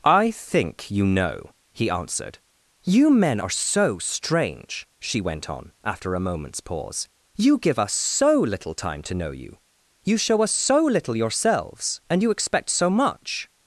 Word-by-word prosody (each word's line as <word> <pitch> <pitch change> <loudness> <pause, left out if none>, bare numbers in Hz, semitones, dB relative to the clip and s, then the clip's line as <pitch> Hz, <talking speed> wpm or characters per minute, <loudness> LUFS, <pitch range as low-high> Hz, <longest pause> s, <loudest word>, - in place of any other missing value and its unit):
"I 215 +4 +6
think - - -3
you 100 -1 0
know," 95 -3 -1 0.2
he - - -2
answered. - - -5 0.4
"You 260 +12 +6
men 175 - +4
are 95 -2 -5
so - - +2
strange," - - -3
she - - -3
went 75 -2 -6
on, - - -11
after 90 -1 -4
a 90 - -3
moment's 85 -7 -6
pause. - - -6 0.3
"You 275 +7 +5
give 165 - 0
us 105 -1 0
so 290 +1 +4
little 80 - -3
time 80 -6 -6
to - - -7
know 85 -5 -5
you, 65 -1 -15 0.5
you 210 +4 +2
show 220 +1 +3
us 220 - +2
so 290 +4 +4
little 175 - 0
yourselves 115 -1 0
and 180 +6 +2
you 230 - +3
expect 210 - 0
so 175 0 +3
much." 255 +9 -1
160 Hz, 165 wpm, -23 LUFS, -, 0.5 s, I